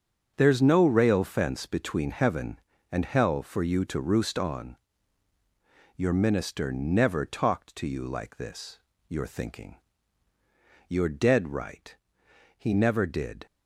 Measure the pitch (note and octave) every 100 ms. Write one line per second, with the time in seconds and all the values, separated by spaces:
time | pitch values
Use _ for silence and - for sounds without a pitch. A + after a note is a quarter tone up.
0 | _ _ _ - C#3+ B2+ C3+ E3+ E3+ A2+
1 | A#2+ G2 F#2+ - D#2 C2 - E2+ - F2
2 | C#2+ - B2+ D#2 A#1+ A1 _ _ _ F2+
3 | F#2 C3+ G#2+ D2 - G#2 F2 F#2 F#2 -
4 | C#2 A2 G#2 - F2+ C2+ B1 A#1+ _ _
5 | _ _ _ _ _ _ _ _ _ -
6 | F2+ F2+ G#2+ G2+ - - C#2+ C2 C#2+ F#2+
7 | B2+ E2+ C2+ - B2 F2 - - D#2 C2+
8 | B1+ B1+ G#1+ - A#1 - - - _ _
9 | _ D#2 B1 - A#1 - G1+ - _ _
10 | _ _ _ _ _ _ _ _ _ F2+
11 | E2+ D2 A#2 B2+ D#2+ C#2 G#1+ - - -
12 | _ _ _ _ _ _ A#2 G2+ A#2 A2
13 | F#2 D#2 B1 A1+ - _